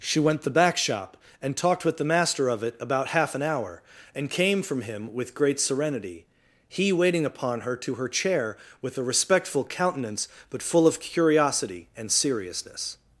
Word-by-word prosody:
She 155 - +1
went 155 0 +2
the - - -2
back 175 +1 +5
shop, 100 - -1 0.3
and 135 0 -3
talked 180 +1 +1
with 160 - +1
the - - -2
master 160 -4 +2
of 115 -2 -3
it 115 +1 -3
about 135 -1 -1
half 155 -5 +1
an 135 - -3
hour, 145 - -4 0.3
and 140 +1 -5
came 190 +2 +2
from 140 -6 -4
him 110 -1 -10
with 125 0 -7
great 140 -1 +1
serenity; 135 - -1 0.4
he 190 +2 +1
waiting 175 -2 +3
upon 125 -4 -4
her 125 +2 -4
to 130 +1 -6
her 130 +1 -5
chair 170 - 0 0.2
with 130 0 -7
a 130 - -2
respectful 155 +4 +3
countenance, 125 - -2 0.2
but - - -8
full 170 -1 +5
of 160 0 +3
curiosity 150 - +2
and 110 -3 -9
seriousness. 115 -11 0
140 Hz, 180 wpm, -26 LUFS, 120-165 Hz, 0.4 s, back